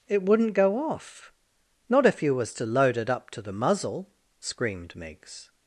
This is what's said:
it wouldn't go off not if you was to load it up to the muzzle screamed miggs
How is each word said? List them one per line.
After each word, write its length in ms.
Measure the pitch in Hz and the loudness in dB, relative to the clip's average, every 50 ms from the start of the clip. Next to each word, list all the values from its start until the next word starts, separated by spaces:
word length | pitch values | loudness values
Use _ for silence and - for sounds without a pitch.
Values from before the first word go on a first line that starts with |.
| _ | _
it 160 | _ 208 202 185 | _ -2 0 4
wouldn't 300 | 196 214 220 226 220 190 | 4 4 4 4 2 4
go 240 | 196 196 196 202 | 4 4 4 2
off 540 | 247 311 311 180 - - - - - - - _ _ _ _ _ _ _ _ _ _ _ _ | 0 -4 -4 -6 -8 -10 -18 -20 -20 -20 -20 _ _ _ _ _ _ _ _ _ _ _ _
not 160 | 233 277 262 | 2 4 4
if 180 | 214 - - 165 | 4 2 2 0
you 100 | 147 131 | 0 0
was 180 | 127 113 - - | 0 -2 -4 -6
to 120 | - 127 | -8 -6
load 320 | 110 113 131 139 131 117 | 0 2 4 4 4 2
it 120 | 117 113 113 | 0 -2 -2
up 200 | 127 - - - | -4 -4 -6 -14
to 120 | - 123 | -16 -14
the 120 | 95 104 | -12 -10
muzzle 580 | 95 101 120 151 208 190 - 110 107 160 196 _ _ _ _ _ _ _ | -6 -2 0 0 0 0 -2 -6 -6 -8 -10 _ _ _ _ _ _ _
screamed 560 | - - - - 127 110 98 90 87 85 - | -14 -14 -6 -4 -4 -4 -4 -6 -12 -14 -14
miggs 560 | 95 85 80 76 _ - - - - - _ _ _ _ | -14 -14 -14 -14 _ -20 -20 -20 -20 -20 _ _ _ _